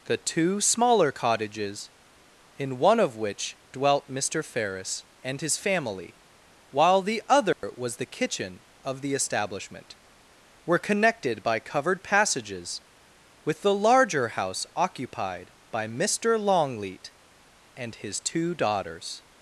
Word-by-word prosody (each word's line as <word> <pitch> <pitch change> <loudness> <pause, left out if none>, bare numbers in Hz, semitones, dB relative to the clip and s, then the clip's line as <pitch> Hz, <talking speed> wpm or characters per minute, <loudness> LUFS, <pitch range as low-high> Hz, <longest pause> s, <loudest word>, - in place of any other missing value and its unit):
The 470 - 0
two 175 - 0
smaller 230 - +5
cottages, 110 -4 -3 0.6
in 135 -2 -6
one 200 +9 +6
of 175 - +2
which 110 -2 -5
dwelt 140 +1 +1
Mister 135 +4 -1
Ferris 95 -10 -5 0.2
and 130 +2 -6
his 155 -2 +1
family, 180 - -3 0.5
while 175 +7 +5
the 215 +2 -2
other 270 +4 +3
was 120 -1 -5
the 130 - -6
kitchen 95 - -5 0.2
of 135 0 -7
the 140 -1 -3
establishment, 135 - -3 0.7
were 170 +2 +4
connected 210 - +1
by 115 -1 +1
covered 175 - -2
passages 130 - +1 0.6
with 155 +1 -3
the 200 0 +4
larger 205 - +5
house 95 -2 -4
occupied - - -4 0.2
by 110 0 -3
Mister 215 - +1
Longleat 135 - -1 0.6
and 120 -4 -10
his 100 -6 -6
two 170 +1 -2
daughters. 105 -10 -3
140 Hz, 125 wpm, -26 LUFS, -, 0.7 s, one